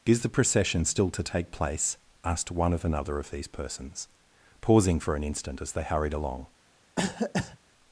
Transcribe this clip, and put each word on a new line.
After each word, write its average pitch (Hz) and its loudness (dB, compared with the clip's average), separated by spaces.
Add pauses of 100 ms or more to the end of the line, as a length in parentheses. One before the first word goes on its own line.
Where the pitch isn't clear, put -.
"Is 117 4
the 113 0
procession 101 2
still 92 2
to - -6
take 87 -2
place?" - -2 (260)
asked 85 -2
one 87 2
of 82 -2
another 73 -2
of 71 -8
these 73 -8
persons, - -10 (520)
pausing 95 6
for 78 0
an 73 -2
instant 73 -6
as - -10
they 85 -4
hurried 76 0
along. 65 -6 (1400)